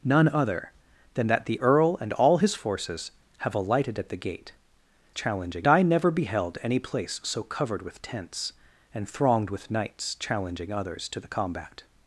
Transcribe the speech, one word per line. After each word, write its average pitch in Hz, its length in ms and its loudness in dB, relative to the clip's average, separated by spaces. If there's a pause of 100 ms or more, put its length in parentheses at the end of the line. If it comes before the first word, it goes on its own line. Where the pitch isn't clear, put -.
"None 151 240 6
other, 131 460 -2 (400)
than 117 140 0
that 113 180 2
the 113 160 -2
earl 151 360 4
and 110 160 -6
all 151 260 6
his 196 180 2
forces - 560 -6 (280)
have 117 140 -4
alighted 107 460 0
at - 100 -8
the 101 60 -6
gate, - 380 -10 (560)
challenging 90 580 -2
I 165 160 8
never 170 280 4
beheld 104 520 -2
any 123 160 0
place - 440 -6
so - 200 -6
covered 113 400 -4
with 90 180 -12
tents, - 520 -10 (420)
and 104 140 -6
thronged 113 420 2
with 98 200 -8
knights - 440 -4
challenging 90 580 -6
others 95 360 -6
to 107 120 -8
the - 80 -20
combat." 87 540 -6 (240)